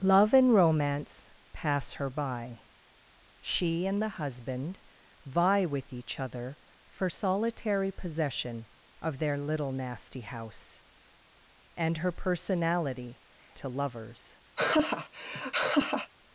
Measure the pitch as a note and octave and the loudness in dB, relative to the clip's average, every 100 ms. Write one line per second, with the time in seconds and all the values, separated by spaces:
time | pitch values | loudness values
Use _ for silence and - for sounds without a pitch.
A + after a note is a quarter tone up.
0 | F#3+ F#3+ G#3+ C4 B3+ A3 E3+ D#3 C#3+ C#3+ | 8 8 8 8 8 8 8 6 2 0
1 | D3 - - - - - D#3 C#3+ - - | -4 -14 -18 -20 -16 -4 0 0 -2 -4
2 | C#3 C#3 C#3 B2 A#2 A#2 - - - - | -4 -2 -2 -4 -6 -12 -16 -20 -20 -20
3 | - - - - - - E3+ E3 F#3+ G3 | -20 -20 -20 -14 -4 0 0 0 0 0
4 | G#3+ - D3 B2 A#2 B2+ D3 F#3+ - - | -2 -2 -4 -4 -6 -4 -4 -8 -16 -20
5 | - - C#3 D3 F3+ G3+ F3 C#3+ - B2 | -20 -18 -4 2 4 4 2 -2 -4 -10
6 | - - C3 B2 B2 C#3+ - - - - | -8 -6 -6 -6 -8 -10 -20 -20 -20 -4
7 | F#3 - G3 F#3+ A3+ - A3 G3+ G3 - | -4 0 0 2 0 -2 -2 0 0 -2
8 | F3 D#3 D3 - B2 A#2 A2 - - - | -4 -2 -2 -2 -6 -6 -10 -20 -20 -6
9 | D#3+ C3+ D3+ C#3+ C#3+ D#3 C#3 C3 B2+ A#2+ | -6 -2 -2 0 -2 -2 0 -2 -4 -6
10 | - C3 G#2+ B2 A2+ - - - - - | -10 -10 -8 -8 -8 -10 -14 -16 -20 -20
11 | - - - - - - - - D#3+ D#3+ | -20 -20 -20 -20 -20 -20 -18 -2 -2 0
12 | F3+ - F#3+ F3+ - F3 E3 F3 D3+ B2+ | -2 0 0 0 0 0 2 0 -2 -4
13 | B2 B2+ - - - - C3+ B2+ C#3+ A#2+ | -10 -14 -20 -20 -20 -10 -6 -2 -4 -4
14 | A2 A2 - - - - - D#4 - - | -12 -14 -16 -18 -12 -2 2 2 2 -4
15 | - - - - C4 - - D4+ - - | -8 -14 -12 -10 -6 -2 0 0 0 -4
16 | - - - | -6 -18 -20